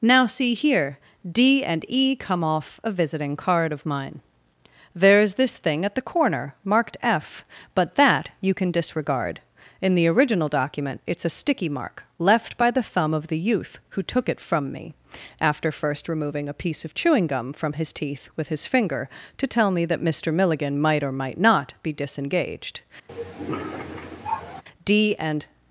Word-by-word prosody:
Now 255 +2 +8
see 250 0 0
here: 200 - +2 0.3
"D 265 +7 +5
and 165 -2 -2
E 265 +2 +3
come 185 -7 -2
off 155 -1 -2
a 225 - -2
visiting 155 -6 -2
card 165 0 +1
of 150 -1 -8
mine. 140 -3 -5 0.7
There's 200 +2 +7
this 260 +1 +2
thing 160 +2 -1
at 205 - -2
the 260 - -2
corner, 250 - 0
marked 215 +4 +1
F, - - -1 0.3
but - - +1
that 280 -2 +6
you 190 -1 +1
can 185 -2 -1
disregard; 160 -3 -2 0.4
in 190 -1 +2
the 170 -2 +4
original 180 - +3
document 140 -1 -3
it's 175 - -4
a 170 - 0
sticky 190 - -1
mark 145 - -8
left 205 +6 +3
by 240 0 +4
the 260 - +1
thumb 175 -8 -1
of 155 0 -3
the 160 -1 -2
youth 205 +5 -2
who 195 - -4
took 250 +5 -2
it - - -2
from 145 -5 -2
me, 160 0 -12 0.4
after 155 +1 +1
first 150 +1 -4
removing 145 -2 -4
a - - -6
piece 160 +1 -4
of 160 - -11
chewing 295 - +3
gum 130 -2 -4
from 155 0 -4
his 160 0 -4
teeth 145 -3 -6
with 160 -3 -5
his 155 0 -2
finger 220 - 0 0.3
to 275 - 0
tell 230 -5 +2
me 175 -3 0
that 170 -2 -2
Mister 165 0 0
Milligan 155 -5 +1
might 155 -1 +2
or 140 - -2
might 135 -1 -6
not 215 -11 +4
be 160 - -3
disengaged. 145 - -4 2.0
D 210 +1 +4
and 155 -2 -3
165 Hz, 175 wpm, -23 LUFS, 150-215 Hz, 2.0 s, Now